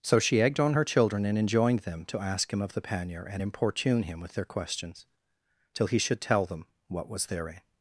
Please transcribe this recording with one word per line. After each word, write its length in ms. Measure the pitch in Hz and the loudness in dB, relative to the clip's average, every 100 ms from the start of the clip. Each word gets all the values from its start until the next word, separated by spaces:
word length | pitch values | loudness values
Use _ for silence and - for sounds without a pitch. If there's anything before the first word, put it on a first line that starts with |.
So 160 | - 113 | 4 4
she 220 | - 113 | 4 4
egged 180 | 123 143 | 4 2
on 140 | 147 | 2
her 140 | 151 | 2
children 400 | 151 - 110 101 | 2 4 4 2
and 120 | 101 107 | 0 2
enjoined 440 | 107 113 120 120 | 2 4 4 2
them 240 | - 82 | -2 -8
to 140 | 80 104 | -8 -6
ask 340 | 98 95 - | -4 -4 -2
him 80 | 101 | -2
of 120 | 101 | -2
the 80 | - | -4
pannier 440 | - 95 90 85 | -4 -4 -4 -8
and 180 | 90 98 | -8 -6
importune 640 | 98 - 110 - 131 120 | -6 0 -2 0 2 2
him 180 | 85 82 | 0 -8
with 140 | 87 | -8
their 100 | - | -8
questions, 640 | 90 104 82 - 85 - _ _ _ _ _ _ _ | -6 -6 -6 -8 -10 -14 _ _ _ _ _ _ _
till 140 | - 107 | -2 2
he 120 | 117 | 2
should 220 | - 120 | 0 -2
tell 240 | - 107 | 2 2
them 220 | 92 80 78 _ _ | 2 -6 -12 _ _
what 200 | 87 82 | -8 -6
was 180 | - - | -8 -6
therein. 340 | 90 82 87 _ _ | -6 -8 -10 _ _